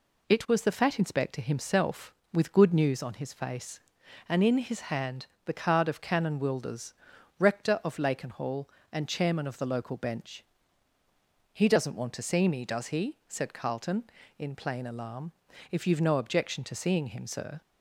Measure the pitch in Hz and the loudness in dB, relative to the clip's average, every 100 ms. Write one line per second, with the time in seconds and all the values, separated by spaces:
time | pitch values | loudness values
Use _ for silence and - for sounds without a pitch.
0 | _ _ _ 226 - 226 - - 269 - | _ _ _ 2 4 2 2 2 0 2
1 | 185 - 127 - 117 139 - 196 165 - | 0 0 -2 -4 -2 -2 2 2 2 -4
2 | - _ _ 165 160 190 196 165 151 127 | -16 _ _ 0 4 6 8 8 4 0
3 | 127 117 139 - 127 127 - - _ _ | -6 -8 -12 -8 -6 -6 -10 -18 _ _
4 | - - - 175 214 254 240 226 - 143 | -20 -20 -2 4 4 4 0 -8 -4 -4
5 | 131 127 - _ - - - 165 160 143 | -4 -8 -14 _ -8 -4 2 4 2 -2
6 | - 175 165 147 139 131 123 117 - _ | -2 0 0 0 -2 -2 -6 -8 -12 _
7 | - - _ _ 196 - - 208 165 - | -20 -20 _ _ 4 4 0 0 0 0
8 | 143 131 127 - 131 135 139 _ _ 156 | 0 0 -6 -6 -4 -4 -8 _ _ -6
9 | 147 - 175 165 143 127 127 127 - 127 | -4 0 2 2 -2 -4 -2 -2 -4 -6
10 | 123 113 - - _ _ _ _ _ _ | -4 -6 -10 -20 _ _ _ _ _ _
11 | _ _ _ _ _ - 214 208 143 - | _ _ _ _ _ 2 4 6 2 -4
12 | 120 - - 175 185 135 120 117 117 151 | -6 -6 -2 2 2 0 -4 -6 -4 -4
13 | 233 - _ - 139 - 123 117 - 202 | -4 -8 _ -6 -6 -4 -4 -4 -4 -4
14 | - - - _ 147 139 147 127 123 117 | -6 -20 -20 _ -10 -6 -6 -6 -8 -8
15 | 117 123 160 _ _ - - 180 185 156 | -10 -10 -12 _ _ -20 -6 -2 0 4
16 | 160 143 117 175 - - 131 120 175 185 | 4 4 2 0 0 -8 -8 -4 0 0
17 | 135 107 123 - 107 151 _ _ | -2 -10 -8 -8 -10 -14 _ _